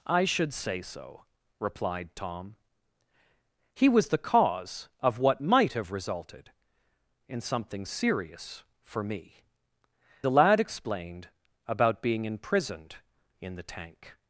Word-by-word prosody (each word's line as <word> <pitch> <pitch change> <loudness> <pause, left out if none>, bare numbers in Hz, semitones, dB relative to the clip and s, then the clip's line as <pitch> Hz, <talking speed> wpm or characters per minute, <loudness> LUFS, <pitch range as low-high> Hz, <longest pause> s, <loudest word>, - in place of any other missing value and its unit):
"I 175 +2 +3
should 165 -5 +1
say 90 -6 -4
so," - - -15 0.3
replied 90 -1 -5
Tom. 95 +2 -10 1.2
"He 270 - +5
was 230 -6 +5
the 155 - +2
cause 150 - +1
of 125 -2 +1
what 135 +1 +3
might 215 - +5
have 110 -6 -5
resulted 90 -4 -8 0.8
in 120 -2 -8
something 105 -4 -5
serious - - -3 0.2
for 110 -2 -7
me," 105 -4 -10 0.8
the 135 - +1
lad 190 +11 +8
explained 90 - -7 0.4
about 115 -2 +2
being 115 -2 -1
imprisoned 110 - -3 0.4
in 95 -1 -10
the 90 - -12
tank. 85 -3 -15
110 Hz, 120 wpm, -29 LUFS, 90-145 Hz, 1.2 s, lad